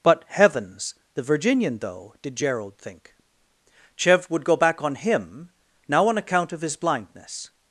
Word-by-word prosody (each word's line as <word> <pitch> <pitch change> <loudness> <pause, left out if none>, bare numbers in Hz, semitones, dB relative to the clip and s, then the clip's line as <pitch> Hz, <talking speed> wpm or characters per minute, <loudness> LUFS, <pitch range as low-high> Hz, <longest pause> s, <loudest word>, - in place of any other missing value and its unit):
But, 165 0 +5
heavens! 100 - +2 0.2
the - - -5
Virginian 150 - +1
though, 100 +2 -12
did 140 -3 -10
Gerald 115 -7 -4
think - - -18 0.8
Chev 180 +1 +4
would 165 - -3
go 165 -2 +4
back 165 0 +3
on 150 -2 -3
him 175 - -3 0.4
now 150 +8 +4
on 230 -1 +1
account 180 -4 -1
of 170 -2 -10
his 155 -2 -4
blindness? 140 - -5
155 Hz, 155 wpm, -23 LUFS, 125-180 Hz, 0.8 s, But